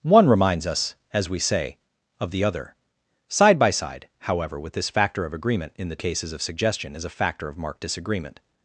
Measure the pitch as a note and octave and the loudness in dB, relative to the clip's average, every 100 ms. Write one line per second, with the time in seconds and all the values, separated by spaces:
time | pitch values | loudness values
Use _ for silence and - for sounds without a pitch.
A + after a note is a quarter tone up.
0 | D3+ G#3+ E3+ G#2 F#2+ E2+ E2+ D#2 - - | 8 8 8 6 4 2 -2 -4 -6 -10
1 | _ G#2+ F2+ F2+ - G2 C2+ - _ _ | _ -4 -2 -4 -2 -2 -4 -10 _ _
2 | _ _ G2 F#2 G2+ E2 B1+ _ _ _ | _ _ -6 0 0 -2 -12 _ _ _
3 | _ _ _ - G#3 E3+ A2+ - D2 C2+ | _ _ _ 4 6 6 4 2 -8 -12
4 | - _ - F2 D#2 D2 D#2 G2 - - | -20 _ -4 -2 -2 -8 -8 -6 -4 0
5 | G2+ - E2 D#2+ A#2 A2 D#2 - F2+ D#2 | 0 0 -6 -4 -4 -4 -6 -10 -10 -6
6 | F2+ E2 E2+ D#2 - E2+ A2 - - C#2+ | -4 -4 -8 -8 -10 -2 -2 -2 -10 -10
7 | E2+ - F#2 - D2+ D#2 D2+ - G2 - | -12 -4 -4 -4 -10 -8 -10 -8 -10 -8
8 | F2 G2+ D2 - _ _ | -4 -6 -6 -16 _ _